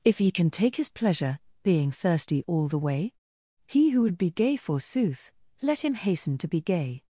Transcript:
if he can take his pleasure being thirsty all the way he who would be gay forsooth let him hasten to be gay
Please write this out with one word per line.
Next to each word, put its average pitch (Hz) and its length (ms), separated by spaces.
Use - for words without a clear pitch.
if 220 140
he 190 140
can 170 180
take 226 280
his 302 120
pleasure 151 500
being 151 280
thirsty 156 560
all 156 220
the 151 100
way 147 340
he 302 220
who 254 140
would 196 140
be 175 140
gay 247 240
forsooth 160 800
let 294 220
him 285 120
hasten 180 420
to - 100
be 160 140
gay 143 420